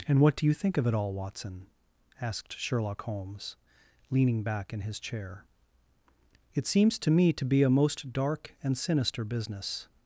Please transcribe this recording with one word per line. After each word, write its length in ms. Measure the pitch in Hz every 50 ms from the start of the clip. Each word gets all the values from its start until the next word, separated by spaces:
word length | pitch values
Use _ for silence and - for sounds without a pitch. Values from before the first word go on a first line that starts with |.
| -
"And 120 | - 143 135
what 160 | 143 151 143
do 100 | - 156
you 80 | 151 151
think 240 | - - 196 180
of 100 | 156 120
it 80 | 120 113
all, 180 | 107 104 101 95
Watson?" 540 | 98 95 98 - - - 101 92 92 92 _ _ _ _ _ _ _ _ _ _ -
asked 380 | 123 117 107 - - _ -
Sherlock 460 | - - - 131 117 110 104 104 - -
Holmes, 520 | 120 107 101 95 95 101 101 - - - _ _ _ _ _ _ _ _ _ _ _
leaning 320 | 131 131 131 127 117 110
back 320 | 104 110 110 104 98 - -
in 80 | 104
his 180 | 92 107 104 -
chair. 460 | - - 120 110 98 92 98 98 _ _ _ _ _ _ _ _ _ _ _ _ _ _ _ _ _ _ _ _ _ _ _
"It 100 | 147 131
seems 320 | - - 196 208 220 -
to 140 | - - 156
me 220 | 156 170 180 170 151
to 120 | - 135
be 160 | 123 135 139
a 80 | 139 131
most 420 | 131 135 143 147 - - - 135
dark 440 | 120 135 135 143 156 - - - _ _ -
and 120 | 135 135
sinister 480 | - - - 165 147 120 - - - 113
business." 680 | 104 120 117 107 104 104 98 - - - - - _ _ _ _